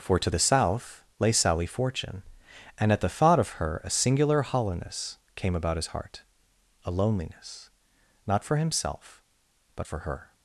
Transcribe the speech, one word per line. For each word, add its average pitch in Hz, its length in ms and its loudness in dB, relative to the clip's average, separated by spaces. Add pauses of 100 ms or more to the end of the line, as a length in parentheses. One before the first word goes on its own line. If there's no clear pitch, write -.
For 92 160 2
to 87 140 0
the 85 100 0
south 113 640 2 (160)
lay 110 140 4
Sally 87 320 2
Fortune, - 580 -6 (540)
and 107 140 4
at 101 80 4
the 95 80 0
thought 160 320 4
of - 180 -4
her 80 240 -2
a 90 80 -12
singular 143 520 2
hollowness - 760 -4 (160)
came 90 220 -2
about 82 200 -2
his 80 120 -6
heart, - 340 -10 (640)
a 92 80 -4
loneliness, 98 800 -4 (540)
not 101 200 0
for 147 140 0
himself, - 680 -4 (500)
but - 140 -8
for - 140 -8
her. - 320 -10 (120)